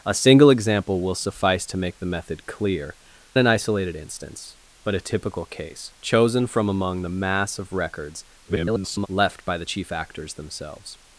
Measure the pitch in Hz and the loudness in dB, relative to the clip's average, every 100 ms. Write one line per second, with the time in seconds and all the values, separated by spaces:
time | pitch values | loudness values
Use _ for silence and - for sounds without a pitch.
0 | 104 101 131 135 147 127 107 104 98 95 | -2 2 8 10 10 8 2 0 0 -2
1 | 92 87 127 - 95 92 - 95 90 - | 0 -2 -4 0 2 2 -2 -4 -4 -4
2 | 90 87 - 80 - - 104 87 71 - | -6 -6 -6 -10 -10 -4 -2 -2 -6 -14
3 | - - - 131 123 110 - 104 92 78 | -20 -20 -2 2 4 4 2 -2 -2 -6
4 | 73 - 73 - - - - _ 107 95 | -12 -14 -14 -16 -18 -20 -20 _ -4 -4
5 | - 107 101 - 85 - 78 - - - | -2 -4 -4 -8 -10 -10 -12 -14 -18 -14
6 | - 117 117 123 123 117 104 98 92 92 | 0 4 4 2 0 2 2 0 0 -2
7 | 90 92 95 95 98 - 95 92 82 - | -4 -4 0 0 -2 -6 -6 -4 -4 -6
8 | 73 78 - - - - 85 95 95 - | -12 -12 -20 -20 -6 -2 0 -2 -2 -6
9 | 95 95 98 - - 87 82 98 90 82 | -4 0 0 -2 -6 -4 -4 -6 -6 -6
10 | 78 - 78 - 78 - 76 - - - | -8 -10 -12 -12 -12 -12 -12 -14 -18 -20
11 | - | -20